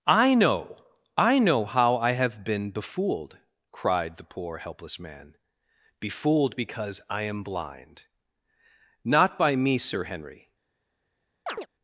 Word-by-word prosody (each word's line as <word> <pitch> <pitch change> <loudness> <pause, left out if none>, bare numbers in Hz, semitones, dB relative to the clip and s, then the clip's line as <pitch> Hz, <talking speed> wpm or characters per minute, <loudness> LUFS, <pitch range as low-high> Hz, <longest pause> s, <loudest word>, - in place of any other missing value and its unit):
"I 250 +4 +7
know! 230 -5 +3 0.4
I 255 +4 +5
know 165 - +4
how 120 +2 +3
I 120 +1 +2
have 125 -5 -1
been 100 0 -3
befooled!" 105 - -5 0.3
cried 85 -3 -2
the - - -17
poor 85 -1 -10
helpless - - -8
man, 75 -3 -17 0.6
"befooled 140 +6 0
because 110 -5 -6
I 105 +1 -3
am 105 -1 -5
blind!" 80 -10 -10 1.0
"Not 185 +5 +4
by 150 -5 +4
me, 130 0 +2
Sir 125 +1 -2
Henry 75 - -12
110 Hz, 120 wpm, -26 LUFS, 90-135 Hz, 1.0 s, I